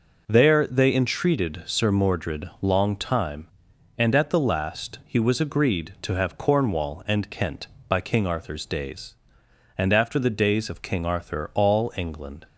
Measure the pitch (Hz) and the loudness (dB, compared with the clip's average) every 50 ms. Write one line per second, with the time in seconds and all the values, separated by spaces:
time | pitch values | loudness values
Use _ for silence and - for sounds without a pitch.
0 | _ _ _ _ _ - 107 117 139 156 156 151 143 - 123 123 131 135 - 131 | _ _ _ _ _ 4 6 6 8 8 6 4 2 2 2 4 4 4 4 2
1 | 127 117 - - - 180 165 120 90 80 76 85 - - - - 117 107 98 101 | 0 0 -2 0 0 0 2 2 -2 -4 -4 -10 -10 -6 -4 0 2 2 2 4
2 | 98 98 92 82 - 87 78 73 87 92 - - - 98 92 95 101 104 104 101 | 4 2 2 0 -2 -6 -6 -6 -8 -12 -10 -4 0 2 2 2 2 0 -2 -6
3 | - - 131 120 92 76 73 76 80 _ _ _ _ _ _ _ _ _ _ - | -4 -2 -2 -2 -2 -4 -6 -10 -14 _ _ _ _ _ _ _ _ _ _ 0
4 | 117 113 117 143 151 151 - 170 143 117 85 78 76 82 - - - - - - | 0 2 4 2 2 2 0 0 2 2 0 0 -2 -6 -8 -10 -14 -14 -16 -20
5 | - _ - 120 110 120 127 - 160 143 - 143 151 131 98 85 80 - - - | -20 _ -2 0 2 2 0 0 -2 -2 0 0 2 2 0 -2 -4 -8 -14 -12
6 | - - 98 92 95 87 - - - - 143 143 135 113 87 78 76 71 76 90 | -6 -4 -2 0 0 -2 -4 -2 0 2 2 2 2 0 0 -2 -2 -4 -6 -8
7 | - - 104 104 98 - - - 104 82 69 - - - - - - - 95 90 | -4 -2 0 0 -2 -4 -4 -4 -4 -4 -4 -10 -16 -18 -20 -20 -4 -2 -2 -2
8 | - - - 113 101 90 85 80 - - 78 73 - _ 82 76 69 67 - - | 0 0 0 0 0 0 -2 -4 -6 -8 -10 -10 -8 _ -6 -6 -6 -6 -10 -14
9 | - - _ _ _ _ _ _ _ _ _ _ _ _ _ - 92 95 104 107 | -16 -20 _ _ _ _ _ _ _ _ _ _ _ _ _ -2 0 2 4 2
10 | 117 - - 151 123 127 110 104 104 104 104 110 107 - 85 - - - 98 87 | 2 2 -2 -2 0 0 0 2 2 2 2 0 -2 -6 -10 -12 -6 -4 -4 -2
11 | 85 85 87 85 - - 85 76 76 - - 104 101 101 104 107 113 120 - - | -2 -2 -2 -4 -4 -6 -6 -6 -6 -4 0 2 2 4 4 2 0 -2 -4 -6
12 | 87 82 78 78 73 69 69 82 - _ _ | -6 -6 -8 -10 -12 -12 -14 -16 -18 _ _